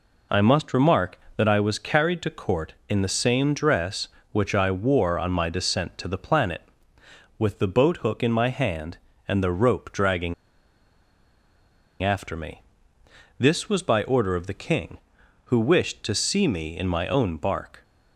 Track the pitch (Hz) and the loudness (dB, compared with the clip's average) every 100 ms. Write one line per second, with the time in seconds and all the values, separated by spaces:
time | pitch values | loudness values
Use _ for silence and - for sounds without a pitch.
0 | _ _ _ 101 104 147 - - 151 135 | _ _ _ 4 6 4 2 2 4 4
1 | 90 - - - 107 104 104 104 - 156 | 0 -8 -14 0 2 2 0 -4 0 0
2 | 160 175 156 - - 87 78 - _ 104 | 0 -2 -6 -8 -4 -4 -4 -16 _ 0
3 | 95 - 123 127 143 147 151 113 87 - | 0 0 0 2 0 0 0 0 -2 -6
4 | - - _ 107 98 104 95 95 117 139 | -10 -14 _ -2 2 2 0 0 2 2
5 | 90 85 87 90 85 90 - 101 85 - | 2 0 0 0 -2 -2 -2 -4 -4 -8
6 | 90 95 - 156 104 82 _ _ _ _ | -8 -8 0 0 0 -4 _ _ _ _
7 | - - _ _ 107 - 101 104 147 170 | -20 -20 _ _ -2 0 0 4 2 2
8 | 113 208 117 113 123 127 120 80 80 - | -4 -2 -2 0 -2 -2 -4 -4 -10 -14
9 | _ _ - 98 92 90 123 90 - - | _ _ -2 0 0 2 2 0 -4 -2
10 | 98 92 85 85 _ _ _ _ _ _ | -2 0 -4 -8 _ _ _ _ _ _
11 | _ _ _ _ _ _ _ _ _ _ | _ _ _ _ _ _ _ _ _ _
12 | 98 98 - 82 78 - _ _ _ _ | -2 -2 -4 -10 -10 -14 _ _ _ _
13 | _ - - _ 131 170 - 196 - 110 | _ -20 -20 _ 2 2 -4 -4 2 0
14 | - 127 95 90 90 - - 147 80 - | 2 0 0 -2 -4 -12 -4 -4 -4 -16
15 | _ _ _ _ _ 120 113 170 - - | _ _ _ _ _ 0 4 2 2 -6
16 | - 101 - 196 185 87 80 85 92 85 | -6 -4 -2 0 0 -2 -6 -4 -2 -2
17 | 90 139 104 80 98 87 - - _ _ | 0 0 0 -2 -4 -4 -8 -20 _ _
18 | _ | _